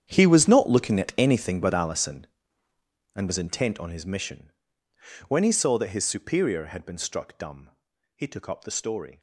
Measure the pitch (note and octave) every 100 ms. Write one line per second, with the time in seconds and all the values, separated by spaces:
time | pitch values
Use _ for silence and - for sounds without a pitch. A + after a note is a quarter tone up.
0 | _ - F#3 E3 G3 B3 - A#2+ - G2+
1 | - - C3 A#2+ - F2+ F#2+ F2 E2+ D#2+
2 | - C#2 - _ _ _ _ _ _ _
3 | _ G2+ F#2+ F#2 E2+ - A#2+ G#2 E2+ E2+
4 | E2+ F#2+ - - - _ _ _ _ _
5 | - - - C#3+ A3 G#3+ D3 A#2 G#2 G2
6 | - G#2 - E3+ E3 E2+ D#2 F2 - F2
7 | - F2 - _ D#2+ C#2 C#2+ _ _ _
8 | _ _ C#3+ G#2 - - - - A2+ A2
9 | C2+ -